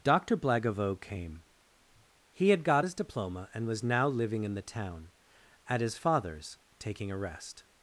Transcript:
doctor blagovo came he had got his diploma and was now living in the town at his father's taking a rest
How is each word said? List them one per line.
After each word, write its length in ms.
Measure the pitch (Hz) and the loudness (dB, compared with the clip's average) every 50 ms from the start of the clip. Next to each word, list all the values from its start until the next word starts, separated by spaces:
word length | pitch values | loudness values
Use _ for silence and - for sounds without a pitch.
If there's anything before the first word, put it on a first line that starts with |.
| _ | _
doctor 320 | 139 147 175 - - 233 | 4 4 4 4 2 0
blagovo 640 | 170 143 135 120 117 110 117 101 101 104 98 98 - | 2 4 2 2 4 2 0 0 2 0 0 0 -4
came 440 | - - 104 90 87 82 78 80 - _ _ _ _ _ _ _ _ _ _ - _ _ _ _ _ _ | -6 -10 -8 -8 -8 -8 -10 -14 -18 _ _ _ _ _ _ _ _ _ _ -20 _ _ _ _ _ _
he 180 | _ - 185 196 | _ 2 6 6
had 140 | 202 175 147 | 6 6 4
got 220 | 170 147 143 | 4 4 4
his 120 | 165 185 170 | 4 2 -4
diploma 540 | - 208 - - 127 101 92 90 92 95 - | -6 -8 -4 -2 -4 -2 -2 -4 -8 -10 -8
and 140 | - 117 113 | -6 -4 -2
was 160 | 113 113 107 | -2 -2 -2
now 240 | 117 120 123 123 131 | 0 2 2 4 4
living 380 | 143 135 117 117 107 113 110 107 | 2 2 0 0 0 0 -2 -2
in 100 | 101 101 | -2 -4
the 80 | 98 | -4
town 480 | - - - 113 101 92 85 80 80 87 _ _ _ _ _ - - _ - _ _ - | -6 -6 -8 -6 -6 -6 -8 -10 -14 -18 _ _ _ _ _ -20 -20 _ -20 _ _ -2
at 120 | 123 120 | 0 0
his 180 | 117 113 - - | 0 0 -2 0
father's 600 | - 170 160 143 98 87 78 78 76 - - _ _ _ _ _ | 0 2 2 2 0 -2 -8 -8 -12 -16 -18 _ _ _ _ _
taking 320 | - 110 101 - 104 98 | -8 -8 -6 -6 -6 -6
a 60 | 98 | -4
rest 480 | 95 101 87 76 - - - - - - _ _ _ | -4 -4 -6 -6 -10 -14 -16 -16 -18 -20 _ _ _